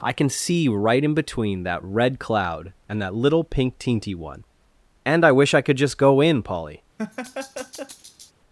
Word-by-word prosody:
I - - -1
can 150 -4 0
see 170 +3 -1
right 115 +3 +1
in 150 0 +1
between 110 - -4
that 85 -1 -4
red 120 +7 -1
cloud 95 -5 -4 0.2
and 105 +1 -5
that 95 -1 -6
little 145 +9 +2
pink 130 -5 -4
teenty 105 -6 -4
one. 80 -5 -15 0.6
And 165 +5 +2
I - - +9
wish 140 +2 +4
I 155 - +6
could 145 +1 0
just 140 -4 0
go 135 0 +5
in, 150 -5 +3
Polly." 75 -6 -10
125 Hz, 170 wpm, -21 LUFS, 100-145 Hz, 0.6 s, I